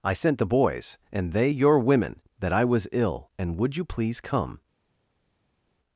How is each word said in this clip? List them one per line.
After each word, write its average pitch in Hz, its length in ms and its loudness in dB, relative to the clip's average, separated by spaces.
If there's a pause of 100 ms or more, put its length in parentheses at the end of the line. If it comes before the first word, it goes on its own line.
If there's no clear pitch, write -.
"I 98 100 0
sent 147 260 0
the 110 80 2
boys, 92 500 0 (140)
and 90 200 -2
they 113 180 2
your 143 340 4
women 113 400 2 (180)
that 90 140 -2
I 107 100 4
was 120 300 2
ill 110 440 -2
and 85 200 -4
would 135 200 -2
you 180 60 -6
please 117 380 -4
come." 80 400 -6 (1300)